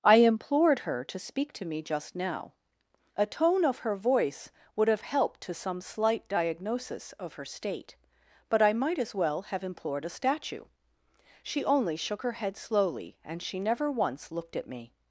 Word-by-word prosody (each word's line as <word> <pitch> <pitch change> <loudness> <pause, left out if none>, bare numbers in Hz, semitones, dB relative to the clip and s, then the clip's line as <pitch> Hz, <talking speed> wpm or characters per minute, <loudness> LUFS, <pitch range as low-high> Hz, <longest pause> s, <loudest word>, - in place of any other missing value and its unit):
I 210 - +11
implored 260 +6 +6
her 125 - -3
to 190 - -8
speak 280 +9 -4
to 195 - -8
me 155 -1 -4
just 150 +1 -4
now; 185 +1 -4 0.6
a 205 0 +3
tone 335 - +3
of 270 -5 +2
her 215 -4 -1
voice 215 - +1 0.3
would 215 0 +4
have 220 -1 +4
helped 275 -2 0
to 180 - -6
some 180 +2 -5
slight 220 +4 0
diagnosis 195 +7 -2
of - - -10
her - - -9
state; - - -7 0.5
but 220 -1 +4
I 210 0 +7
might 275 +10 0
as 240 - -2
well 170 -3 0
have 190 -2 -5
implored 165 -6 -5
a - - -3
statue. 275 - -2 0.8
She 290 - -2
only 260 - +3
shook 205 +8 -4
her 245 - 0
head 210 -3 -4
slowly, 200 -6 0
and 165 +2 -8
she 185 - -4
never 235 +9 +1
once 180 - -2
looked 165 0 -7
at - - -4
me. 120 -2 -11
210 Hz, 185 wpm, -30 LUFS, 170-250 Hz, 0.8 s, I